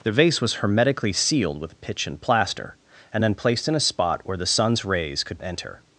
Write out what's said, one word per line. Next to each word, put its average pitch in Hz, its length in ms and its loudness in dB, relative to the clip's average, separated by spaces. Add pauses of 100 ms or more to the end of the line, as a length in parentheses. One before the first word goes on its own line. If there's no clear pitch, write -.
The 113 80 0
vase 151 300 4
was 117 140 0
hermetically 113 580 2
sealed 87 480 0
with - 200 -10
pitch - 260 -6
and 71 120 -10
plaster, - 580 0 (360)
and 110 100 2
then 110 120 4
placed 120 340 0
in 156 80 2
a 147 40 0
spot 87 440 0
where 95 140 -6
the 90 80 -4
sun's 113 400 2
rays 82 380 -2
could - 180 -10
enter. 85 400 -10 (160)